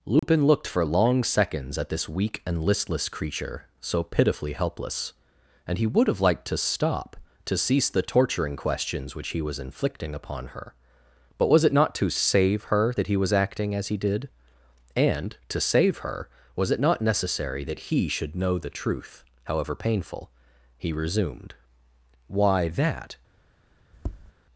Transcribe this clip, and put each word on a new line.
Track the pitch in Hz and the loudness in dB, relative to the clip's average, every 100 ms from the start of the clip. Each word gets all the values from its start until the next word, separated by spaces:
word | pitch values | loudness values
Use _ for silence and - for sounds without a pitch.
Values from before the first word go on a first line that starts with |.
Lupin | - 127 147 160 143 | 2 2 4 4 4
looked | 147 - | 4 2
for | 92 | -2
long | 80 85 113 127 | 2 4 4 4
seconds | 117 - 98 76 65 71 | 2 2 2 0 -4 -6
at | 76 | -4
this | 76 - | -4 -4
weak | 82 107 - | -2 -2 -2
and | - 82 | -4 0
listless | 85 101 - 80 - | 2 0 0 -4 -4
creature, | - 78 - 67 62 - _ | -4 -6 -4 -8 -10 -14 _
so | - 85 | -2 -2
pitifully | 80 - 120 - 76 | 0 2 2 2 -6
helpless. | 73 87 - - - - _ _ _ _ _ - | -2 -4 -4 -8 -6 -10 _ _ _ _ _ -6
And | 98 | -2
he | |
would | 113 160 254 | 2 2 2
have | 98 | 4
liked | 92 87 | 2 2
to | - - | -2 -4
stop, | - - 156 95 - - - _ | -2 -2 0 -2 -6 -16 -20 _
to | - 95 | -4 -2
cease | - 127 - | 2 2 2
the | 95 | 0
torturing | - 120 127 - 76 | 2 2 4 0 -2
questions | 69 78 69 - 78 67 | -2 -2 -2 -2 -6 -6
which | - 76 | -8 -6
he | 85 | -4
was | 76 69 | -4 -4
inflicting | 67 - 139 - 78 | -8 -4 -4 -4 -8
upon | 71 - 71 - | -8 -8 -8 -8
her. | - - _ _ _ _ _ _ - | -12 -14 _ _ _ _ _ _ -2
But | 90 | 4
was | 156 | 6
it | 151 | 6
not | 139 151 | 4 2
to | - 98 | 0 -2
save | - - 101 95 107 | 0 2 4 4 0
her | - 104 113 120 | 0 0 2 0
that | 92 | 0
he | 98 | 0
was | 92 | 2
acting | 98 98 - 104 101 | 2 2 -2 -4 -4
as | - | -4
he | 104 | -2
did? | 104 104 127 _ _ _ _ _ _ - | 0 -2 -6 _ _ _ _ _ _ 0
And, | 143 73 90 - _ | 2 0 -4 -10 _
to | - | -4
save | - 120 190 - | 2 4 2 0
her, | - - - - - - | -8 -10 -12 -16 -10 -2
was | 117 | 0
it | 127 | 2
not | 143 - | 2 2
necessary | 110 104 - - 69 69 69 | 2 0 -2 -2 -4 -4 -6
that | 78 | -8
he | - 156 82 | 0 0 0
should | - 73 85 | -2 -4 -2
know | 92 90 | 0 0
the | 73 | -2
truth, | - 120 71 - - _ _ | -6 -2 -4 -6 -20 _ _
however | - 80 76 87 | -4 -2 -2 -2
painful? | 113 110 85 - - _ _ _ _ _ | 0 0 -2 -10 -12 _ _ _ _ _
He | 85 | -4
resumed: | 78 80 101 85 62 - - _ _ _ _ _ _ _ | 0 0 0 -2 -4 -14 -20 _ _ _ _ _ _ _
"Why | 95 101 95 85 | 2 4 4 2
that | 85 156 65 - - _ _ _ _ _ _ _ - - - - _ _ | 0 -2 -2 -10 -18 _ _ _ _ _ _ _ -8 -8 -8 -20 _ _